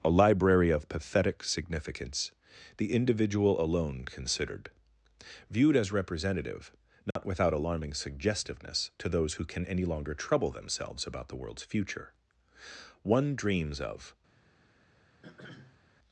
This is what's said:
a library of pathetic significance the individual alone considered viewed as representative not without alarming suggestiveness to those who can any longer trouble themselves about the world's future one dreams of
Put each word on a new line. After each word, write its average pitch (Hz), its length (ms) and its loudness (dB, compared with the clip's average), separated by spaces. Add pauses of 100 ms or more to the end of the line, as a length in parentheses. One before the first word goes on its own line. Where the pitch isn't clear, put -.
a 80 60 4
library 92 600 6
of 76 180 0
pathetic 92 560 0
significance - 880 -6 (460)
the 110 160 0
individual 107 680 4
alone 80 460 0
considered - 640 -6 (800)
viewed 139 260 4
as 98 160 2
representative 90 800 -2 (320)
not - 220 -4
without 90 260 2
alarming 78 400 -2
suggestiveness - 1040 -4
to - 120 -6
those 82 260 0
who 82 120 -6
can 87 200 -6
any 90 200 -2
longer 76 280 -4
trouble 110 380 0
themselves - 560 -8
about 64 220 -10
the - 60 -12
world's 60 280 -12
future - 500 -4 (880)
one 135 340 2
dreams 82 460 -2
of - 360 -10 (1900)